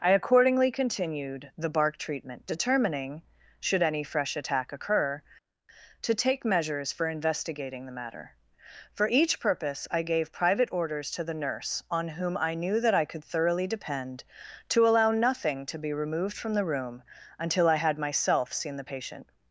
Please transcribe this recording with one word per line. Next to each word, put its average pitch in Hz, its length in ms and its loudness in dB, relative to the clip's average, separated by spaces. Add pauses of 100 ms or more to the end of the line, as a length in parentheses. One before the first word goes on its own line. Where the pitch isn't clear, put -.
I 180 100 8
accordingly 254 580 6
continued 151 880 -4
the 160 100 0
bark 151 260 2
treatment, 131 520 -8
determining, 165 720 0 (380)
should 180 240 0
any 151 200 0
fresh 147 320 -2
attack 139 380 -2
occur, 147 480 -2 (800)
to 226 140 0
take 262 280 -2
measures 156 480 0
for 165 160 -2
investigating 147 760 -4
the 131 60 -12
matter; 117 420 -10 (600)
for 208 120 2
each 277 340 2
purpose 160 500 -2
I 170 120 0
gave 165 280 0
private 202 400 2
orders 151 400 -2
to 165 140 -4
the 160 80 -4
nurse, 139 580 -6
on 170 160 0
whom 175 300 -4
I 165 180 -2
knew 180 240 0
that 226 160 4
I 165 80 4
could 156 220 -6
thoroughly 175 420 0
depend, 135 560 -6 (460)
to 226 180 6
allow 226 240 6
nothing 220 540 0
to 147 140 -8
be 147 140 -4
removed 156 440 -2
from 220 160 -4
the 208 100 2
room 131 400 -4 (340)
until 170 300 2
I 160 80 6
had 151 240 0
myself 147 540 0
seen 143 240 -6
the 135 100 -8
patient. - 420 -10 (240)